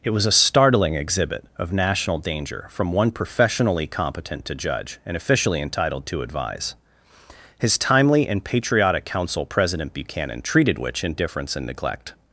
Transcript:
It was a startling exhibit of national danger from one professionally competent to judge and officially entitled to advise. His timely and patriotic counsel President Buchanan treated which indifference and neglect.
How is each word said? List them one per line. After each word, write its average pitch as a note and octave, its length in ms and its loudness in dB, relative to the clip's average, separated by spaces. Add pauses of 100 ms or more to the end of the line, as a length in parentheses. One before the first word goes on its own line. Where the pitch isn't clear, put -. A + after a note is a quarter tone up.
It A#2+ 60 0
was G#2+ 160 2
a G#2+ 60 2
startling A2+ 640 4
exhibit D2+ 500 -2 (140)
of F2 120 -4
national F#2+ 460 0
danger D2+ 540 -6
from F2+ 200 -2
one G#2+ 200 2
professionally G#2+ 760 0
competent C#2+ 600 -6
to D2 100 -6
judge C2 500 -6
and F2 100 -6
officially E2 460 2
entitled C#2+ 460 -4
to D2+ 160 -4
advise. A#1 500 -6 (840)
His A2+ 180 0
timely C#3+ 500 4
and G2+ 160 -2
patriotic G2+ 640 2
counsel E2+ 420 -4
President E2+ 480 0
Buchanan C2+ 480 -8
treated A#2 380 2
which B1+ 240 -6
indifference D#2 540 -4
and C2 100 -6
neglect. C2 460 -8 (200)